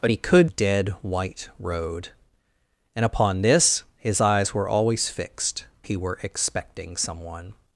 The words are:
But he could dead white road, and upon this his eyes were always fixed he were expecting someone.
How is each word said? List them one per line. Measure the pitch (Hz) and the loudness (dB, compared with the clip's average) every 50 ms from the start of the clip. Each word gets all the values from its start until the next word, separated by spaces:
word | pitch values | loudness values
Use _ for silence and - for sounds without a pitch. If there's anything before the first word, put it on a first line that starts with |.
But | - 117 | 2 2
he | 113 | 0
could | - - - - 180 175 | 0 2 6 6 6 6
dead | 160 - - 107 98 98 101 95 101 95 - | 6 2 0 0 2 2 2 0 -2 -4 -6
white | - 98 90 90 95 92 - - - - - - | -6 -4 -2 -2 -2 -4 -8 -12 -18 -18 -16 -10
road, | - 87 85 85 82 80 82 85 87 - - _ _ _ _ _ _ _ _ _ _ _ _ _ _ _ _ | -6 -4 -4 -4 -4 -6 -6 -10 -12 -14 -20 _ _ _ _ _ _ _ _ _ _ _ _ _ _ _ _
and | 113 113 | 0 0
upon | 110 - - 113 98 95 92 98 | 0 2 2 2 2 2 2 4
this | 113 139 170 - - - - - _ _ | 4 6 6 4 2 0 -2 -6 _ _
his | _ - 113 104 - | _ -4 -2 0 2
eyes | 113 104 104 101 101 - - | 4 4 4 4 2 0 -2
were | 104 98 | -4 -2
always | 95 107 104 110 113 117 110 - - | 0 2 2 2 2 0 0 -2 -6
fixed | - - 87 - _ - - - - - - - _ _ | -4 -8 -10 -10 _ -6 -6 -6 -6 -8 -14 -16 _ _
he | - - 104 | -6 -6 -4
were | 92 90 90 92 - - | -4 -2 -6 -6 -6 -8
expecting | 98 _ - - - - 90 - - _ - 85 82 87 | -8 _ -4 -6 -4 -4 -6 -8 -8 _ -14 -12 -10 -8
someone. | - - - 85 85 85 82 85 85 87 95 104 _ _ _ _ | -8 -6 -6 -8 -12 -12 -12 -12 -14 -14 -16 -18 _ _ _ _